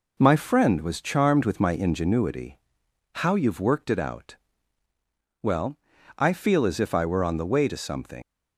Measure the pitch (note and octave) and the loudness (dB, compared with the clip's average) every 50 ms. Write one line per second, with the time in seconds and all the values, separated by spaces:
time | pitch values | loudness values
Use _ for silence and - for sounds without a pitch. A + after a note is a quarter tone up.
0 | _ _ _ _ C3 C3+ D3+ D3+ - - B3 B3+ B3+ C#3 F#2+ D2+ D2+ E2+ D#2+ - | _ _ _ _ 4 4 4 4 0 0 2 2 4 4 2 0 -2 -6 -6 -6
1 | - - - D3+ C#3 C#3+ C#3+ D3 C3 G#2+ F#2 - G2+ F2 E2+ D#2 F#2+ F2+ E2 E2+ | -8 -4 0 2 2 4 4 2 2 0 0 2 0 0 2 0 0 0 0 0
2 | E2 F2 G#2+ B2 G#2+ D2 A#1+ B1+ B1 B1 - _ _ _ _ _ _ _ _ _ | 0 0 0 0 0 -2 -4 -8 -12 -14 -16 _ _ _ _ _ _ _ _ _
3 | _ _ _ - - E3+ G3+ G#3 C#3+ A2+ E2+ - F#2 A2+ D3 D3 _ - A2+ F2+ | _ _ _ -4 -2 0 0 2 0 0 -2 0 0 0 0 0 _ -4 -2 -2
4 | D#2 B1+ A#1+ - _ - - _ _ _ _ _ _ _ _ _ _ _ _ _ | -2 -6 -8 -12 _ -20 -20 _ _ _ _ _ _ _ _ _ _ _ _ _
5 | _ _ _ _ _ _ _ _ - A2 F2+ D#2+ F2 C3 D3 _ _ _ _ _ | _ _ _ _ _ _ _ _ -2 -2 0 0 -2 -4 -8 _ _ _ _ _
6 | _ - - - C#3 E3 F#3 - - A3 F#3+ E3 B2 F#2+ D#2 - G#2+ - - F2 | _ -20 -4 0 0 0 0 0 0 2 2 4 2 2 0 0 -2 0 0 -2
7 | E2 E2 F2 F#2+ F2+ E2+ E2 D#2+ D#2+ F2+ A#2+ D3 D3 A#2+ D2+ C#2+ - - D#2 C2 | 0 0 0 0 0 0 -2 -2 -2 -2 0 0 0 -2 -4 -8 -8 -8 -8 -8
8 | B1+ - - B1 B1 _ _ _ _ _ _ | -8 -12 -16 -16 -16 _ _ _ _ _ _